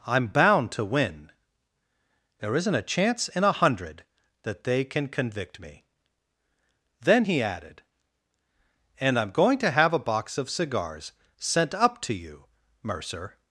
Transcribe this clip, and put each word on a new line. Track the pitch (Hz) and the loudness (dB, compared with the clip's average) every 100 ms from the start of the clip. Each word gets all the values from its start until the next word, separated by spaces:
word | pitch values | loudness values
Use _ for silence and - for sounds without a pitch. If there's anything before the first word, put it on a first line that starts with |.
I'm | - 127 113 | 0 0 2
bound | 139 185 196 113 | 4 6 4 2
to | - | -4
win. | 101 139 113 78 76 _ _ _ _ _ _ _ _ _ _ _ | -2 0 0 -4 -20 _ _ _ _ _ _ _ _ _ _ _
There | 104 | -4
isn't | 135 196 | -2 0
a | 135 | -2
chance | - - 208 240 - | -2 0 0 0 -4
in | 180 | 0
a | 202 | 0
hundred | - 165 104 85 78 _ _ _ _ | 4 2 2 -6 -14 _ _ _ _
that | 113 101 | -10 -6
they | - 127 | -2 -2
can | 139 156 139 | -2 -4 -4
convict | 143 123 104 90 - | -4 -6 -6 -10 -14
me." | 76 73 _ _ _ _ _ _ _ _ _ _ _ _ | -18 -20 _ _ _ _ _ _ _ _ _ _ _ _
Then | - 233 | 4 4
he | 202 156 | 4 0
added: | 107 87 78 - _ _ _ _ _ _ _ _ _ _ _ _ | 0 -4 -12 -20 _ _ _ _ _ _ _ _ _ _ _ _
"And | 135 120 | 0 2
I'm | 107 | 0
going | 123 214 269 | 2 4 4
to | 214 | 2
have | 139 160 | 4 4
a | 160 | 2
box | 120 110 - - | 0 -2 -2 -6
of | 131 | -6
cigars | - 160 117 82 78 - _ _ _ | -4 -2 -2 -4 -10 -16 _ _ _
sent | - 170 165 | -2 0 0
up | 190 240 240 | 2 0 0
to | - | -8
you, | 98 82 73 _ _ _ _ | -6 -8 -16 _ _ _ _
Mercer. | 113 90 - 87 92 _ _ | -8 -8 -8 -10 -12 _ _